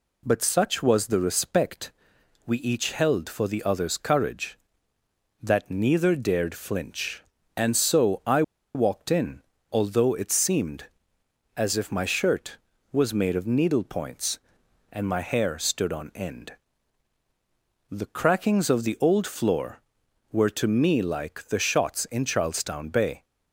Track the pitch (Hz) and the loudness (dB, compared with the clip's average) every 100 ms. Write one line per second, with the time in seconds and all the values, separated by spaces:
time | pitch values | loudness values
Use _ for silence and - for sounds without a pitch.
0 | _ _ 117 117 - - 208 - 131 110 | _ _ 0 2 2 2 2 2 4 4
1 | - 101 90 - - 180 139 - - _ | 4 0 2 0 0 0 0 -6 -16 _
2 | _ _ _ _ - 120 120 120 - - | _ _ _ _ -4 -2 0 -2 -4 0
3 | 156 107 80 - 104 104 101 95 85 - | 2 2 -4 -4 -2 0 0 0 -2 -4
4 | - 151 82 - - - _ _ _ _ | 0 0 0 -6 -14 -14 _ _ _ _
5 | _ _ _ _ 107 104 - 95 113 165 | _ _ _ _ 0 0 2 0 2 2
6 | 180 160 104 87 85 - - 95 73 - | 2 2 0 0 0 -6 -6 -6 -6 -8
7 | - - _ _ _ - 113 113 - 160 | -10 -10 _ _ _ -2 0 2 2 4
8 | 113 95 - 139 156 _ _ 135 110 - | 4 0 0 0 0 _ _ 0 0 0
9 | - 170 95 67 _ _ _ 110 104 110 | -2 -2 -2 -8 _ _ _ -2 2 2
10 | 127 110 101 - - 180 85 71 - _ | 2 0 -2 -2 0 0 -2 -8 -16 _
11 | _ _ _ _ _ - 107 110 101 95 | _ _ _ _ _ -2 0 0 -2 -4
12 | 92 - 185 113 - - _ _ _ 135 | -2 0 2 0 -4 -20 _ _ _ 0
13 | 127 107 92 90 98 127 170 139 - - | 0 2 2 0 0 0 2 0 -2 -6
14 | 69 60 - - _ _ _ _ _ 107 | -8 -8 -8 -8 _ _ _ _ _ -6
15 | 98 90 90 120 101 78 - - 90 80 | -2 -2 -2 0 0 -2 -6 -2 -4 -4
16 | 76 - 90 62 - - _ _ _ _ | -10 -10 -10 -10 -18 -20 _ _ _ _
17 | _ _ _ _ _ _ _ _ _ 104 | _ _ _ _ _ _ _ _ _ -8
18 | 104 - 160 185 220 208 170 123 113 - | -8 0 2 4 2 2 2 2 0 0
19 | 151 202 196 - 110 82 62 - _ _ | 2 2 0 -2 0 0 -2 -12 _ _
20 | _ _ _ 110 107 - 110 110 160 147 | _ _ _ 0 0 2 0 2 2 2
21 | 90 76 76 - - 104 - 156 76 - | 0 -4 -6 -12 -6 -4 0 0 -2 -6
22 | - 120 131 - 82 82 - 76 78 117 | -6 -4 -2 0 -2 -4 -6 -8 -2 0
23 | 95 69 _ _ _ | 0 -4 _ _ _